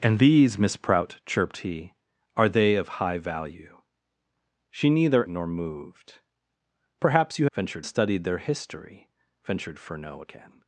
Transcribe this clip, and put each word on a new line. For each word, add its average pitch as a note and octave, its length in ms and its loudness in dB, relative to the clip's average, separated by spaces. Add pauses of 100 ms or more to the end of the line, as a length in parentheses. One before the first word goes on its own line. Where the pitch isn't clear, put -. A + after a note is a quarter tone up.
"And A2 160 4
these, C3+ 400 6
Miss G2+ 200 0
Prout?" - 480 0
chirped - 320 -4
he, F2 360 -10 (420)
"are A2 140 4
they G#2 260 4
of F#2+ 240 -4
high F2+ 200 -2
value?" D#2+ 580 -10 (920)
She - 180 0
neither D3 400 2
nor F2 200 -6
moved. E2+ 760 -10 (800)
"Perhaps D#3+ 380 2
you D3+ 140 2
ventured F2+ 340 -6
studied G2+ 420 -2
their F2+ 140 -2
history?" - 720 -10 (340)
ventured F2+ 340 -8
Furneaux D2+ 440 -14
again. - 340 -20 (160)